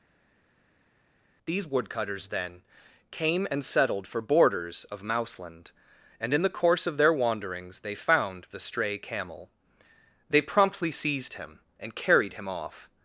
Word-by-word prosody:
These 180 +2 -3
Woodcutters, 110 - -3
then, 90 -1 -5 0.5
came 165 +4 0
and 140 -1 -2
settled 100 -8 +2
for 115 - -4
borders 105 - +3
of 100 -1 -11
Mouseland; 105 -7 -5 0.5
and 115 +4 -3
in 150 +4 +3
the 195 - +1
course 175 0 +3
of 160 -4 -3
their 155 +2 +7
wanderings 100 - -3
they 105 -1 -6
found 100 - +1
the - - -11
stray 105 -1 -2
Camel. - - -8 0.8
They 150 0 +6
promptly 195 0 +3
seized 140 -3 -2
him, - - -13 0.2
and - - -11
carried - - +4
him - - -11
off. - - -8
120 Hz, 140 wpm, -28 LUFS, 100-160 Hz, 0.8 s, their